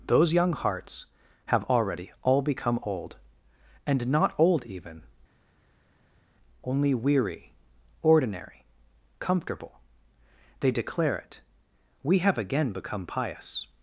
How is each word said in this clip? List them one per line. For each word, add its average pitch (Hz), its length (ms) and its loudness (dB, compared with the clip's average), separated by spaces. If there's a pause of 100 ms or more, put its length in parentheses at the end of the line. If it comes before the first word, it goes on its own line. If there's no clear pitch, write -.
Those 151 260 4
young 175 200 2
hearts - 540 -6 (400)
have 110 160 2
already 98 480 -2 (100)
all 135 200 2
become 123 420 -2
old 87 340 -6 (680)
and 131 220 0
not 156 300 0
old 170 280 4
even! 85 380 -12 (1600)
only 139 320 0
weary, 120 580 0 (480)
ordinary, 131 640 2 (540)
comfortable: - 640 -4 (760)
they 135 120 2
declare 120 460 0
it: - 240 -14 (600)
"We 175 160 2
have 175 180 2
again 120 360 0
become 95 340 -6
pious." - 600 -6 (140)